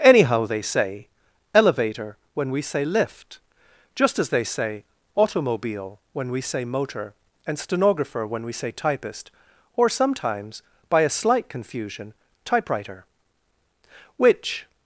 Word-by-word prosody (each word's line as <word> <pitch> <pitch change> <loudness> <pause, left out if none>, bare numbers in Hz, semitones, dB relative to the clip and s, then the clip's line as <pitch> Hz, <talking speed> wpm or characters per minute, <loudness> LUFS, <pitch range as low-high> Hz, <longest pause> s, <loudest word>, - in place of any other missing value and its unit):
Anyhow 165 - +9
they 110 -1 -3
say 100 0 -1 0.5
elevator 105 -1 +4 0.2
when 145 -3 -2
we 135 +2 -2
say 145 0 -2
lift, 220 - -2 0.6
just 275 0 +3
as - - 0
they 120 - +2
say 105 -1 -4 0.3
automobile 115 - -1
when 135 -4 -5
we 130 +1 -2
say 130 -1 -3
motor 120 -5 -5 0.3
and 155 -2 -4
stenographer 180 - +1
when 115 +1 -6
we 115 0 -7
say 115 0 -5
typist, 150 +3 -4 0.5
or 240 -1 +6
sometimes 115 - -2 0.3
(by 165 -2 +6
a 155 - +4
slight 235 - +2
confusion) 110 -4 -9 0.3
typewriter. 240 -3 -2 1.1
Which 455 -1 +4
130 Hz, 125 wpm, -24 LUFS, -, 1.1 s, Anyhow